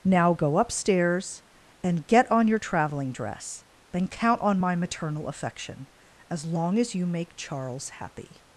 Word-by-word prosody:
Now 175 -2 +6
go 165 -1 +1
upstairs, 180 -5 +1 0.4
and 170 -5 -1
get 245 +2 +7
on 225 0 +5
your 220 0 +3
traveling 150 -8 -1
dress, - - -9 0.3
then 180 +1 -1
count 230 +3 +2
on 200 -2 +3
my 180 0 +1
maternal 160 -4 -4
affection 135 0 -9 0.4
as 170 -3 -5
long 170 +4 -1
as 240 -2 0
you 180 -1 -2
make 170 -1 -5
Charles 130 -2 -8
happy." - - -15
175 Hz, 155 wpm, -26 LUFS, 155-195 Hz, 0.4 s, get